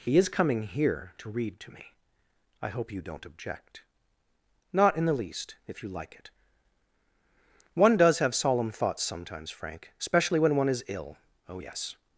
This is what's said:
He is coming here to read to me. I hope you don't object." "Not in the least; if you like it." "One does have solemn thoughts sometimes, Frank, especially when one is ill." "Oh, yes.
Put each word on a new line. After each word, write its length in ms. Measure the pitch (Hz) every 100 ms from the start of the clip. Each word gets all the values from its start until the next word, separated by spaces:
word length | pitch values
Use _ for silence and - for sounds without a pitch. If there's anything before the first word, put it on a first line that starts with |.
He 140 | - 151
is 120 | 196
coming 340 | - 165 113
here 500 | 107 110 147 76 87 -
to 100 | 110
read 300 | 110 113 92
to 120 | -
me. 220 | - - _ _ _ _ _ _ _
I 100 | 110
hope 220 | 104 113
you 120 | 98
don't 200 | 87 76
object." 600 | - 78 - 76 _ - _ _ _ _ _ _ _ _ _
"Not 240 | 185 202 160
in 80 |
the 80 | 165
least; 440 | 139 98 - - - -
if 160 | -
you 60 | 104
like 260 | 87 78
it." 160 | - - _ _ _ _ _ _ _ _ _ _ _ _ _ _
"One 220 | - 208 220
does 200 | 170 151
have 160 | 135
solemn 380 | - 143 123 113
thoughts 320 | - 104 85
sometimes, 480 | - 85 85 78 78
Frank, 420 | - 78 78 - _
especially 400 | - 175 - 165
when 160 | 156
one 140 | 143 135
is 140 | 123 -
ill." 300 | 98 73 73 _ _ -
"Oh, 120 | 92
yes. 400 | 76 - - - _